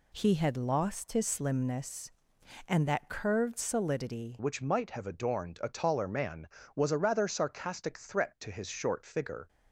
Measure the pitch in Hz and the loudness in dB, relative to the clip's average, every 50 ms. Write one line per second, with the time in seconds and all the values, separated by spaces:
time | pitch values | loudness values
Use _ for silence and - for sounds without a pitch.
0 | _ _ - - - 208 190 151 165 147 123 127 123 123 131 147 170 202 202 - | _ _ -6 2 4 4 6 6 4 2 2 2 0 2 4 4 2 0 -2 -6
1 | - - - 226 220 - - - 143 139 135 131 127 127 123 123 123 - - - | -10 0 0 0 2 2 -2 0 0 2 2 2 2 2 0 -2 -4 -6 -10 -12
2 | - - - _ _ _ _ _ - - - - - - 190 165 151 143 147 - | -12 -14 -18 _ _ _ _ _ -20 -20 -18 -18 -2 2 4 4 4 4 2 0
3 | - _ - - - 208 214 226 233 240 233 - - - - 233 202 156 139 127 | -2 _ -8 -2 0 2 4 4 2 2 0 -4 -4 0 0 0 2 2 0 0
4 | 127 117 117 117 117 117 120 - 113 143 - - 131 135 180 240 233 - - 120 | 0 -4 -4 -6 -6 -8 -6 -2 -2 -2 -2 -2 0 2 2 2 0 -2 -8 -6
5 | 95 98 87 - 123 120 123 101 87 87 85 - - 127 - - - 165 156 127 | -6 -6 -4 -2 0 0 0 0 -2 -6 -6 -6 -6 -6 -2 0 2 2 4 4
6 | 101 92 101 135 139 87 80 82 82 - - - - - _ 139 147 143 156 147 | 2 0 0 -2 -2 -2 -4 -10 -12 -16 -18 -20 -20 -8 _ 0 2 2 4 2
7 | 180 214 226 220 208 185 - - 160 143 - - - 180 180 - - 156 - - | 2 2 4 2 2 0 0 0 -2 -2 -2 -6 -6 -6 -6 -4 -6 -6 -6 -6
8 | - - - 196 - - _ _ - 110 92 117 98 - - - - 123 92 - | -16 -2 0 0 0 0 _ _ -12 -10 -8 -6 -8 -6 -6 -2 0 0 0 0
9 | - - - 160 143 - 78 60 - _ _ _ _ _ | -4 -6 -4 -4 -4 -4 -8 -10 -12 _ _ _ _ _